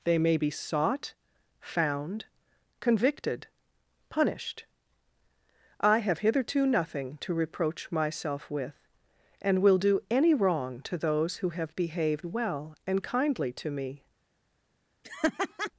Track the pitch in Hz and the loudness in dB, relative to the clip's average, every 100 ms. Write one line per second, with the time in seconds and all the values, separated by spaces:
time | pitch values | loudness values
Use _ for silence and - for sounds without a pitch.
0 | - 165 160 160 147 - - 156 165 269 | 2 2 4 2 0 -4 -4 0 0 0
1 | - _ _ _ _ _ - - 156 143 | -6 _ _ _ _ _ -6 -2 0 -2
2 | 147 214 - _ _ _ _ _ 240 220 | -6 -8 -10 _ _ _ _ _ 2 4
3 | 247 294 - 123 - _ _ _ _ _ | 2 0 -4 -4 -8 _ _ _ _ _
4 | _ 302 254 - - - - _ _ _ | _ 0 2 0 -10 -12 -18 _ _ _
5 | _ _ _ _ _ _ _ _ 208 220 | _ _ _ _ _ _ _ _ 4 4
6 | 208 165 214 220 - 285 269 220 160 147 | 2 2 2 2 0 0 2 2 0 -4
7 | 131 151 - 165 160 - 160 160 - 160 | -6 -8 -4 -2 -2 0 -2 -2 -4 -2
8 | 151 - 156 139 - 147 131 - _ _ | -2 -2 -4 -6 -4 -6 -6 -8 _ _
9 | _ _ _ _ 196 190 196 190 202 196 | _ _ _ _ 0 4 6 6 4 2
10 | _ 247 330 285 196 160 127 123 - 165 | _ 2 4 4 2 2 -2 -8 -8 -2
11 | 160 151 165 - 180 165 160 - 170 165 | 0 0 0 -2 -4 -4 -6 -4 -4 0
12 | 156 151 170 220 226 147 151 - - 190 | 0 0 -4 -4 -2 -4 -8 -10 -2 -2
13 | - 247 294 247 135 - 156 143 135 143 | 0 0 0 0 -2 -4 -6 -4 -4 -8
14 | _ _ _ _ _ _ _ _ _ _ | _ _ _ _ _ _ _ _ _ _
15 | - - 311 - 381 - 415 | -20 -2 -2 0 -6 -4 -8